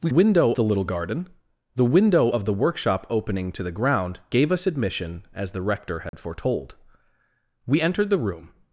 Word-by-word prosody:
We 165 - +1
window 180 - +5
the 120 - +2
little 105 -3 +1
garden. 90 - -4 0.5
The 125 -1 +3
window 175 - +5
of 115 -4 -1
the 105 - +1
workshop 100 - 0
opening 95 -5 -2
to - - -6
the 90 -1 -6
ground 95 -4 0
gave 135 +5 +3
us 185 +1 0
admission 100 - -3
as 95 -1 -7
the 95 - -6
rector 95 -4 -3
had - - -12
foretold. - - -5 0.9
We 145 +6 +3
entered 185 +6 +1
the 200 - +4
room. 85 - -6
115 Hz, 180 wpm, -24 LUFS, -, 0.9 s, window